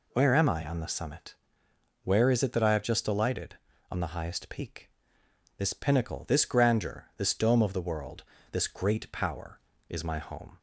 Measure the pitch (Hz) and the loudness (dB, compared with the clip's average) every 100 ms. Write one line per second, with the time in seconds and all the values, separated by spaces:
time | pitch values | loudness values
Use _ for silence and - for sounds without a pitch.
0 | _ 120 139 131 151 80 76 85 80 - | _ 2 4 4 4 0 -2 -4 -4 -6
1 | 80 71 - - _ _ _ _ _ _ | -8 -10 -16 -20 _ _ _ _ _ _
2 | - 101 127 123 127 120 110 107 - 110 | 0 4 4 2 0 2 4 2 2 -2
3 | - 101 117 127 - - _ _ _ 90 | 0 0 0 -2 -8 -16 _ _ _ -4
4 | 78 85 82 - - - 120 - - _ | -2 -4 -4 -6 -10 -10 -10 -10 -20 _
5 | _ _ _ _ _ _ 98 - - 139 | _ _ _ _ _ _ -6 -2 2 2
6 | 117 67 - 139 - 123 120 113 80 - | 0 -8 0 0 2 4 6 4 0 -8
7 | - - 101 - 110 120 104 92 87 80 | -18 -4 -4 2 4 4 4 0 -4 -6
8 | 69 76 - - _ - - - 98 107 | -6 -12 -20 -20 _ -4 -4 -2 0 0
9 | - - 92 107 - - _ _ _ 92 | -4 -4 -4 -4 -12 -18 _ _ _ -6
10 | 82 78 - 76 - - | -4 -4 -6 -12 -12 -18